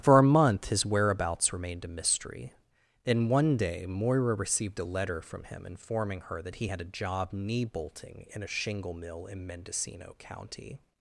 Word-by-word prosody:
For 135 -1 +10
a 135 - +10
month 140 -8 +6
his 105 -2 +3
whereabouts 100 -5 +2
remained 90 -1 -8
a - - -10
mystery; 85 -2 -1 0.5
then 115 -2 +2
one 140 +3 +4
day 95 -6 -3
Moira 115 +6 +1
received 100 0 -1
a - - -2
letter 90 -1 -4
from - - -13
him - - -14
informing 105 -5 -5
her 80 0 -9
that 90 +7 -12
he 115 -3 -4
had 95 -3 -6
a - - -9
job 95 +1 -5
knee 110 +5 -3
bolting 80 -9 -11
in - - -9
a - - -8
shingle 100 -4 -4
mill 85 0 -12
in 95 -1 -12
Mendocino 85 0 -7
County. - - -14
100 Hz, 180 wpm, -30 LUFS, 90-115 Hz, 0.5 s, For